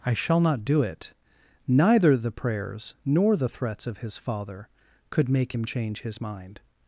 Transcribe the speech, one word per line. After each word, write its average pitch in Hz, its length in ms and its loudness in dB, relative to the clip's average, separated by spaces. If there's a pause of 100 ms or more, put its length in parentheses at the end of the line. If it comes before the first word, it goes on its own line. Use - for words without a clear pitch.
I 127 100 0
shall 165 280 2
not 147 240 0
do 143 160 2
it." 95 320 -6 (540)
Neither 165 500 6
the 113 140 -4
prayers 104 640 -6 (100)
nor 180 300 4
the 135 140 -2
threats - 360 -6
of 110 140 -8
his 110 180 -8
father 104 500 -8 (440)
could 135 180 2
make 131 260 0
him 113 120 -2
change 110 380 -6
his 110 180 -8
mind. 101 400 -12 (260)